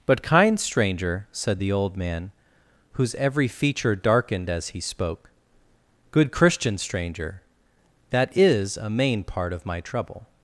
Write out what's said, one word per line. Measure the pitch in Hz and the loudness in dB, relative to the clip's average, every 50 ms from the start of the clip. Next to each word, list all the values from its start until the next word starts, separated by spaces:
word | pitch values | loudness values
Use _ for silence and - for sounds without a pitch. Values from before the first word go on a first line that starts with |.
| _ | _
But, | - 135 - - | 2 2 2 2
kind | - 156 170 202 220 220 202 | 4 6 6 6 6 4 0
stranger,' | - - - 131 107 98 92 85 92 87 87 95 104 _ | -2 -2 0 2 2 2 0 -2 -2 -2 -2 -4 -6 _
said | - - - 117 101 | -12 -6 -2 -2 -2
the | 92 98 95 | 0 0 0
old | 98 98 98 98 92 | 2 0 0 -2 -2
man, | 95 90 87 85 82 87 101 _ _ _ _ _ _ _ _ _ _ _ _ - | -4 -4 -4 -4 -4 -6 -10 _ _ _ _ _ _ _ _ _ _ _ _ -2
whose | - 131 117 - | -2 -2 -2 -2
every | - 135 139 135 151 139 | -2 -2 -2 0 0 0
feature | 117 - - 147 143 139 - - 120 104 | 0 -2 -2 -2 -2 -2 0 0 0 0
darkened | 95 - 113 110 123 - - 107 92 90 87 | 2 2 4 4 4 2 0 -4 -4 -2 -2
as | 87 82 - - | -4 -4 -4 -8
he | - 92 | -10 -10
spoke, | - - - - 95 85 82 _ _ _ _ _ _ _ _ _ _ _ _ _ _ _ _ _ _ _ | -10 -10 -6 -4 -4 -4 -4 _ _ _ _ _ _ _ _ _ _ _ _ _ _ _ _ _ _ _
'good | - 156 156 131 | 2 2 2 2
Christian | - - 170 175 - - - 120 101 | 4 4 4 4 4 2 -2 -4 -4
stranger, | 92 - - - 92 87 85 80 - 82 80 90 95 _ _ _ _ _ _ _ _ _ _ _ _ _ _ | -4 -6 -6 -4 -4 -4 -6 -6 -8 -8 -10 -10 -14 _ _ _ _ _ _ _ _ _ _ _ _ _ _
that | - 123 131 127 - | 0 0 0 0 4
is | - 190 185 131 104 98 98 - | 4 4 6 4 2 0 -4 -6
a | - 107 107 | -8 -6 -4
main | 107 120 135 135 120 104 92 | 0 0 0 0 0 -2 -4
part | - - 95 87 87 90 | -6 -4 -4 -4 -4 -4
of | 87 - | -6 -6
my | 98 85 87 | -6 -6 -6
trouble. | - - - 120 107 - - - - _ _ _ | -8 -6 -6 -6 -6 -6 -12 -18 -18 _ _ _